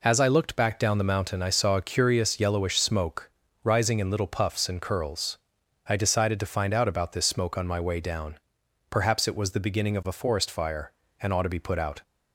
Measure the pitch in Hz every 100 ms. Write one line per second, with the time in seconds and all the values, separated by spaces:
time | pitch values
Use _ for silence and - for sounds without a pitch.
0 | 117 117 131 147 - - 113 - 110 104
1 | 98 98 95 92 92 - 104 98 - -
2 | 123 120 107 - 104 104 95 - - 107
3 | 85 - - _ _ _ 113 113 110 110
4 | 95 107 98 - 95 - - 90 - 95
5 | 76 76 - - _ _ _ _ - 104
6 | 104 - 110 104 104 - 98 110 113 87
7 | 85 90 - - 90 - 90 87 87 85
8 | 85 80 78 78 _ _ _ _ _ 110
9 | 98 110 - 104 101 104 98 104 104 104
10 | 92 - 127 104 - - 80 78 73 _
11 | _ _ 101 92 90 87 - 87 78 71
12 | _ _ _